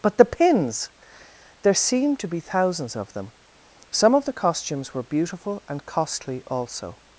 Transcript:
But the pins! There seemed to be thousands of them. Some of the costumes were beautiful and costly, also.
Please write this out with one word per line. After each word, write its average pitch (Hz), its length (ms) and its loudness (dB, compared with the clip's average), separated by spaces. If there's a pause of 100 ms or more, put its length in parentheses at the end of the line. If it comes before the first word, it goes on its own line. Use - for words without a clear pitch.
But 208 160 0
the 240 80 10
pins! 233 640 0 (720)
There 196 140 4
seemed 269 440 0
to 202 80 -6
be 170 120 -6
thousands 175 560 -2
of 104 180 -8
them. 101 200 -10 (580)
Some 240 240 6
of 277 100 2
the 170 80 -4
costumes 156 600 -2
were 131 100 -4
beautiful 170 640 -4
and 143 160 -8
costly, - 640 -6
also. 120 520 -8 (180)